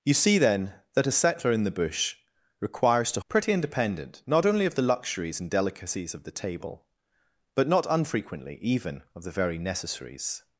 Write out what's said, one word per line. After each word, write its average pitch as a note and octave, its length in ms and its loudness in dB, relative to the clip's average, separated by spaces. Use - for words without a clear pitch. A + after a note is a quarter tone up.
You C#3+ 100 4
see, G#3 240 6
then, G2+ 360 4
that C3 120 4
a C3+ 40 0
settler C3 400 2
in A2 120 2
the G2 80 2
bush - 440 -2
requires A#2+ 540 2
to - 140 -2
pretty G#3+ 240 2
independent, A2 760 -2
not D#3+ 200 2
only G#3 200 2
of E3+ 100 -2
the C#3 60 2
luxuries F#2+ 580 -2
and E2+ 100 -6
delicacies F#2+ 640 -2
of D2+ 100 -14
the - 80 -12
table, - 540 -8
but C3+ 140 2
not F3 220 2
unfrequently G2 720 -2
even G#2+ 400 -2
of E2+ 100 -16
the F2+ 80 -8
very F2 260 0
necessaries. - 840 -8